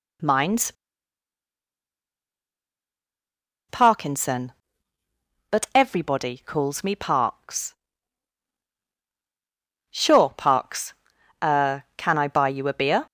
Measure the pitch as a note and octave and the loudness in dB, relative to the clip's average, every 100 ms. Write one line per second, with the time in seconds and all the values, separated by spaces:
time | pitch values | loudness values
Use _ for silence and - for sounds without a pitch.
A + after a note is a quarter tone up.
0 | _ _ D3+ C3+ D#3 A3+ - _ _ _ | _ _ 0 0 0 -2 -4 _ _ _
1 | _ _ _ _ _ _ _ _ _ _ | _ _ _ _ _ _ _ _ _ _
2 | _ _ _ _ _ _ _ _ _ _ | _ _ _ _ _ _ _ _ _ _
3 | _ _ _ _ _ _ _ - A#3+ G#3+ | _ _ _ _ _ _ _ 4 4 4
4 | C#3+ C#3+ - B2 B2+ _ _ _ _ _ | -4 -4 -4 -4 -6 _ _ _ _ _
5 | _ _ _ _ _ G#3+ - C4+ B3+ F#3 | _ _ _ _ _ -4 0 0 2 -2
6 | D3+ C3+ B2+ A#2+ - D#3 C#3 C#3+ F#3+ G3+ | -4 -4 -4 -10 -6 -4 -2 -4 -6 -6
7 | - C#3 A2+ _ - - - _ _ _ | -2 0 0 _ -12 -10 -10 _ _ _
8 | _ _ _ _ _ _ _ _ _ _ | _ _ _ _ _ _ _ _ _ _
9 | _ _ _ _ _ _ _ _ _ - | _ _ _ _ _ _ _ _ _ -6
10 | - C#4+ D3 - D3+ B2+ - - - _ | 4 4 4 0 0 0 -2 -12 -12 _
11 | _ _ _ _ D#3+ C#3+ C#3 C#3 _ - | _ _ _ _ 0 2 0 -4 _ -6
12 | - D#3 C#3+ D3 C#3 C3+ C#3 - C#3 G3 | -2 0 0 0 0 0 -6 -2 0 0
13 | D#4+ | 0